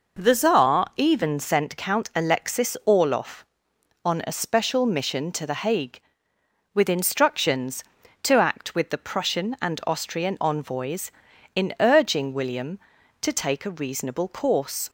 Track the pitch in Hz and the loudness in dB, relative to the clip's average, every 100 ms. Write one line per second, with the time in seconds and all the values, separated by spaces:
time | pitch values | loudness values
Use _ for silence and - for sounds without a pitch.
0 | _ - 190 247 311 285 127 156 - - | _ 2 4 4 6 6 6 4 0 0
1 | 294 285 160 147 - 156 151 - 190 208 | 2 2 0 -2 0 0 0 -8 -4 -2
2 | - 160 165 160 - - 240 - - 202 | -2 -2 0 0 0 -4 -4 -2 4 4
3 | 151 123 131 - _ _ _ _ _ _ | 4 0 -4 -16 _ _ _ _ _ _
4 | 175 165 - - - 226 - 254 247 156 | -2 -2 -4 -8 0 0 2 0 0 0
5 | - 135 160 - 151 143 208 214 131 - | -2 -4 -4 -6 -6 -4 -2 -2 -4 -12
6 | _ _ _ _ _ _ _ 202 190 180 | _ _ _ _ _ _ _ 0 2 2
7 | 185 - 294 - - 131 127 - - _ | 0 2 2 2 0 0 -4 -8 -14 _
8 | _ _ - 262 170 - - 170 165 151 | _ _ 2 4 4 -2 -6 -4 -2 -6
9 | - 196 - 175 202 262 175 160 - 160 | -4 -4 -2 -2 -4 -4 -4 -4 -4 -4
10 | - 170 180 - 160 151 143 127 127 180 | -6 -4 -4 -2 -2 -2 -4 -6 -6 -8
11 | - _ _ - _ - 190 - 226 302 | -10 _ _ -20 _ -4 -4 2 6 6
12 | 277 151 135 135 131 123 135 196 _ _ | 4 -2 -2 -4 -4 -4 -6 -10 _ _
13 | _ _ - - - 139 208 165 139 135 | _ _ -4 -2 -2 -4 -4 -6 -6 -6
14 | 131 123 180 - 285 170 139 - - | -6 -4 -6 -2 0 0 0 -8 -8